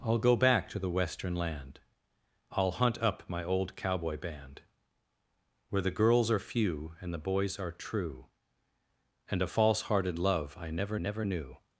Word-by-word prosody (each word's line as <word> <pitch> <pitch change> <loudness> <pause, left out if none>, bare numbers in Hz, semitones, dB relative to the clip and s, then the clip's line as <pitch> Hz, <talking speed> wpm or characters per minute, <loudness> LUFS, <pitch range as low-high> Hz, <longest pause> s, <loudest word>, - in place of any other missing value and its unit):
I'll 115 -1 +3
go 125 +2 +6
back 125 -6 +5
to 105 - -5
the 95 -1 -2
Western 90 0 -1
land, 80 -6 -5 0.7
I'll 95 -1 +2
hunt 120 +5 +2
up 115 -4 -1
my 85 -1 -3
old 95 +1 -1
cowboy 85 -5 -2
band, 75 -6 -10 1.1
Where 100 - +1
the 95 0 0
girls 115 +3 +5
are 110 - +4
few 85 -8 -2
and 90 -1 -6
the 85 - -4
boys 95 +3 -1
are 90 -3 -4
true 85 - -5 1.0
And 95 - +1
a - - 0
false 110 0 +4
hearted 95 -5 0
love 85 -5 0
I 85 -3 -8
never 100 +6 -2
never 105 +1 -3
knew. 80 -10 -4
95 Hz, 170 wpm, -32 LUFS, 85-105 Hz, 1.1 s, go